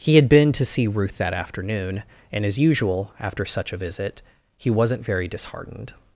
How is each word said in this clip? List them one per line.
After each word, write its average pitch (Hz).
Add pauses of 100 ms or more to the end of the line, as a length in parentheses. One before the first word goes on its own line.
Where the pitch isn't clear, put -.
He 156
had 147
been 147
to 135
see 120
Ruth 101
that 90
afternoon 95 (300)
and 104
as 101
usual 113
after 101
such -
a 101
visit 95 (340)
he -
wasn't 117
very 92
disheartened. - (220)